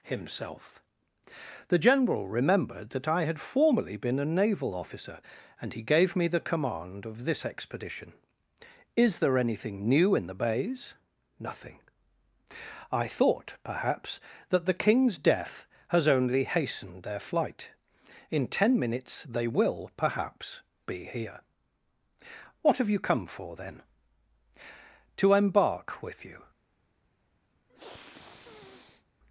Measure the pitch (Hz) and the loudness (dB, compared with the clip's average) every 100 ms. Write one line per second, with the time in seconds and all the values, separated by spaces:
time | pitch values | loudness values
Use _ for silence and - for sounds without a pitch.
0 | - 117 85 - - - - - _ _ | -6 -6 -6 -8 -10 -12 -18 -20 _ _
1 | _ _ - - - - - 175 180 269 | _ _ -20 -20 -18 -18 0 4 6 6
2 | 240 120 95 110 143 196 123 - 107 131 | 4 0 0 2 4 4 2 -6 -8 -4
3 | 156 170 156 156 - 262 311 214 - 110 | -2 0 0 -4 -4 4 4 4 0 -4
4 | 123 131 147 170 214 175 127 92 85 - | -2 0 0 2 2 0 -4 -4 -8 -12
5 | - 82 - - - - 110 110 110 151 | -14 -16 -18 -20 -20 -12 -10 -8 2 4
6 | 185 180 170 165 - 165 135 85 87 98 | 4 2 0 0 -2 -2 -2 -4 -8 -10
7 | 113 110 131 156 117 - - 95 92 - | -10 -8 -4 -4 -6 -8 -12 -10 -10 -10
8 | - - _ _ _ _ - - _ - | -14 -20 _ _ _ _ -20 -20 _ 2
9 | 240 170 147 131 120 107 113 98 104 143 | 2 4 2 4 2 -2 -6 -2 4 6
10 | 190 165 87 95 117 113 185 262 - - | 6 4 0 -2 0 0 -2 -6 -12 -20
11 | _ _ _ _ - - - - _ _ | _ _ _ _ -10 -10 -16 -20 _ _
12 | _ _ _ _ _ - - - - 120 | _ _ _ _ _ -16 -14 -16 -2 0
13 | 117 - 262 - - - - - 120 147 | 0 4 4 4 -6 -14 -8 -2 -2 -2
14 | - - - - - 180 165 180 214 240 | -6 -12 -14 -20 -2 0 2 2 4 6
15 | 262 180 170 101 - - - _ _ 175 | 4 4 2 2 -2 -12 -18 _ _ 2
16 | 151 131 127 135 127 175 - - 95 90 | 4 4 4 0 0 0 -2 -6 -10 -10
17 | 95 104 - 165 123 - - _ _ _ | -8 -8 -4 -2 -2 -8 -20 _ _ _
18 | - - - 156 123 - 220 247 120 123 | -20 -20 -4 -2 -2 2 4 4 2 -2
19 | - - 131 120 120 131 220 90 92 - | -6 -12 -6 -2 0 2 0 0 -8 -2
20 | 151 - 80 _ - - _ _ - 92 | -2 0 -6 _ -14 -14 _ _ -8 -8
21 | 90 120 107 - _ _ _ _ _ _ | -6 -8 -8 -10 _ _ _ _ _ _
22 | _ _ - - - _ - - 214 202 | _ _ -20 -20 -20 _ 2 4 2 0
23 | - 139 87 - 87 82 95 73 _ _ | 0 -2 -2 -10 -12 -10 -12 -14 _ _
24 | _ _ _ _ _ - - - - - | _ _ _ _ _ -20 -20 -20 -20 -20
25 | _ - 196 202 202 202 143 90 - - | _ 2 6 6 6 4 4 0 -10 -10
26 | 92 - - - - _ _ _ _ _ | -12 -12 -18 -18 -20 _ _ _ _ _
27 | _ _ _ _ _ _ _ _ - - | _ _ _ _ _ _ _ _ -18 -16
28 | - - - - 466 427 381 - - - | -18 -20 -20 -20 -20 -18 -18 -20 -20 -20
29 | _ _ _ | _ _ _